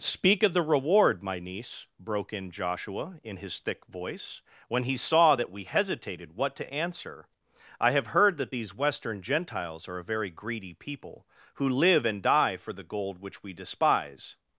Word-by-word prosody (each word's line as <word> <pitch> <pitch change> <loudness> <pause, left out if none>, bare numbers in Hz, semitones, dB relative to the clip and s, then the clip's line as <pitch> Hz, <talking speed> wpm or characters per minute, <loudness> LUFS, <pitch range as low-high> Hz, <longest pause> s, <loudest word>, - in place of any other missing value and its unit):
"Speak 195 +2 +4
of 200 -5 +4
the 175 - +4
reward, 155 +7 +4
my 95 -2 -4
niece," 90 +6 -9
broke 105 -1 -5
in 95 -3 -6
Joshua 95 - -5
in 105 -4 -9
his - - -6
thick - - -6
voice - - -9 0.3
when 125 0 0
he 130 +1 -1
saw 160 +3 +6
that 120 -8 -1
we 100 0 -10
hesitated - - -2
what - - -1
to - - -8
answer, 170 +4 -5 0.5
"I 120 - +6
have 140 -4 +2
heard 200 +9 +5
that 140 - -4
these 115 -5 -6
Western 135 -8 -2
Gentiles 90 - -3
are 90 - -6
a 90 - -9
very 110 -1 -2
greedy 100 0 -8
people, 145 -1 -12 0.3
who 140 - -1
live 150 +1 +5
and 105 -3 0
die - - +4
for - - -9
the - - -12
gold 100 -3 -6
which 100 0 -11
we 100 -2 -11
despise." - - 0
115 Hz, 180 wpm, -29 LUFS, 95-150 Hz, 0.5 s, saw